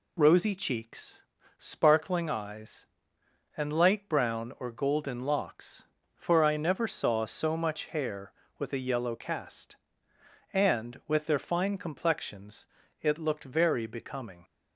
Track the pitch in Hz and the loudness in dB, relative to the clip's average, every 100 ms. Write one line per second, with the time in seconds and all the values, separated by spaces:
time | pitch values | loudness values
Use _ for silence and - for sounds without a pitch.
0 | _ - 151 175 214 185 - 117 110 - | _ 4 6 6 4 -2 -2 -2 -4 -12
1 | - - _ _ _ _ - - 156 156 | -12 -14 _ _ _ _ -8 4 6 6
2 | - 180 165 120 104 107 110 - - _ | 4 -2 -2 -4 -4 -10 -12 -14 -16 _
3 | _ _ _ _ _ - 147 151 180 208 | _ _ _ _ _ -6 -2 4 4 4
4 | _ 147 120 113 117 - 123 113 139 147 | _ 2 2 0 -6 -6 -8 -2 0 0
5 | 147 123 131 147 87 - - - _ _ | -2 -4 -2 -2 -2 -12 -14 -14 _ _
6 | _ _ - 165 151 151 156 185 226 - | _ _ 2 4 4 2 0 0 -2 0
7 | 131 113 110 - 160 165 165 151 - 160 | 0 2 0 -2 -2 0 -2 -4 -6 -4
8 | 131 98 98 _ _ _ 135 135 127 123 | -4 -6 -12 _ _ _ -4 -2 0 0
9 | 123 117 - 151 90 - - - _ _ | 0 -4 -6 -6 -6 -14 -14 -18 _ _
10 | _ _ - - _ 190 196 117 117 123 | _ _ -20 -20 _ 2 2 2 -2 -14
11 | - 151 - 147 - 175 196 196 170 143 | -2 -2 2 -2 0 -2 0 -2 -6 -2
12 | 165 - - 98 101 - - _ _ _ | -2 -2 -4 -10 -12 -14 -16 _ _ _
13 | 151 151 156 151 135 139 170 131 113 117 | -2 0 -2 -4 -4 0 2 0 -4 -8
14 | - 139 117 87 87 _ _ | -8 -8 -8 -14 -20 _ _